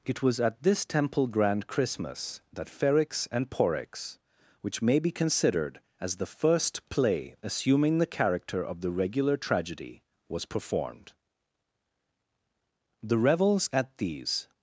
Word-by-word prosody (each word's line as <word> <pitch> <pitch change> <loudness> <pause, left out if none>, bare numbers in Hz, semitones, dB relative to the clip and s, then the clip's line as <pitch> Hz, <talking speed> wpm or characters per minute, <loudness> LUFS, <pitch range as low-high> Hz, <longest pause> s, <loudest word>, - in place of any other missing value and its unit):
It 130 0 -5
was 125 -3 +3
at 115 +1 0
this 195 +2 +4
Temple 145 -3 +1
Grand 105 -2 +1
Christmas - - -3
that - - -9
Ferrex 150 +2 +1
and 120 +2 -2
Porrex, - - -2 0.4
which - - -5
may 125 +7 +4
be 170 +1 0
considered 160 -2 +1 0.2
as 95 0 -4
the - - -4
first 165 +1 +1
play - - 0
assuming 150 +4 +3
the 170 - +3
character 90 - -1
of 85 -1 -8
the 90 -1 -2
regular 115 +11 +1
tragedy, 60 - -4 0.3
was - - -5
performed. - - -5 1.9
The 115 0 +2
revels 190 - +4
at 130 0 -1
these 75 - -3
130 Hz, 130 wpm, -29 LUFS, 100-155 Hz, 1.9 s, this